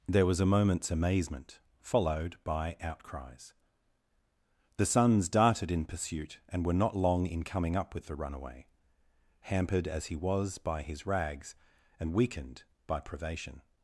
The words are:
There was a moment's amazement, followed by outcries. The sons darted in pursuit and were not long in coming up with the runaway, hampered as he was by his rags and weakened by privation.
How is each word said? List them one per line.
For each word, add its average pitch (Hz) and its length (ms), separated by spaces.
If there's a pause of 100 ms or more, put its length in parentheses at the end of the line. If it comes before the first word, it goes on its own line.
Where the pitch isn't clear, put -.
There 95 180
was 90 140
a 95 60
moment's 98 460
amazement, 82 680 (200)
followed 82 640
by 80 380
outcries. 65 720 (1200)
The 104 80
sons 113 440
darted 107 420
in 82 140
pursuit - 540 (100)
and 90 160
were 85 80
not 90 220
long 90 320
in 80 160
coming 85 320
up 98 200
with 82 120
the 78 100
runaway, 67 520 (720)
hampered 92 460
as 78 200
he 85 100
was 95 420
by 80 240
his 76 240
rags 80 480 (460)
and 80 140
weakened 85 500 (220)
by 78 140
privation. 76 640 (220)